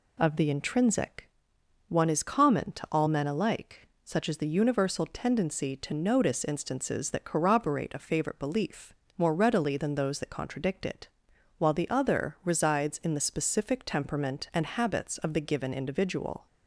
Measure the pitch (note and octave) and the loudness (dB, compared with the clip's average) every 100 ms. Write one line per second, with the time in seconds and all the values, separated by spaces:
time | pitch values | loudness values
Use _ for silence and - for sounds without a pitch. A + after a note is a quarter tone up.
0 | _ - E3 D#3 D3+ C#3+ - B3 B3 - | _ 0 0 4 0 0 0 4 4 4
1 | - - - _ _ _ _ _ _ E3 | -2 -8 -20 _ _ _ _ _ _ 2
2 | D#3+ D3+ - - C#4+ F#3+ - - - D#3 | 4 2 -2 4 6 6 0 -10 -2 2
3 | D#3 D3+ D3 C#3+ A3 F3 - - - _ | 2 2 0 0 0 -2 -6 -20 -20 _
4 | - F3+ - D3+ D3+ E3+ A#3 A#3 F#3+ - | -6 -4 -2 -4 0 2 2 2 0 0
5 | - - B3 A#3+ D#3+ - C#3 C3+ - D3+ | -4 -2 0 2 0 -2 -4 -6 -6 -2
6 | F#3 C4 F3 B2 - D3 - C3 - A2+ | 2 2 2 0 -4 -6 -6 -6 -4 -4
7 | C#3+ C#3 - D#3 F3+ A3+ E3 C#3 - - | -4 -6 -2 0 2 2 2 -4 -4 -10
8 | - D#3+ D3+ - C#3 G3 G3 - - - | -2 -2 -2 -6 -2 -2 -2 -6 -20 -20
9 | _ - E3+ D#3 A3+ A3+ D3 C#3 D3+ C#3+ | _ 0 0 4 4 4 2 0 -2 0
10 | C#3 C#3+ - - - - F#3 F#3+ - - | -2 -2 -6 -8 -8 -4 -4 -4 -8 -8
11 | - _ _ _ _ _ D#3 D#3+ E3+ B3+ | -16 _ _ _ _ _ 2 2 0 0
12 | B3+ D#3 D3 - F3 E3+ D#3 D3 D3 - | 2 2 0 -4 -2 2 2 2 -2 -2
13 | E3 D3 - - - - - B3+ - D#3 | -2 0 -2 -2 -2 -2 -2 -4 -2 -4
14 | C#3 D3 C#3 C#3 - F3 D#3+ - A#3 C#3+ | -2 -2 -2 -4 -4 -2 -2 -2 0 -2
15 | - - E3 D#3 D3 D3 C3 C3 C3+ C#3 | -4 -6 -2 -2 -2 -2 -2 -4 -4 -2
16 | F#3+ D3 - - _ _ | -2 -2 -6 -8 _ _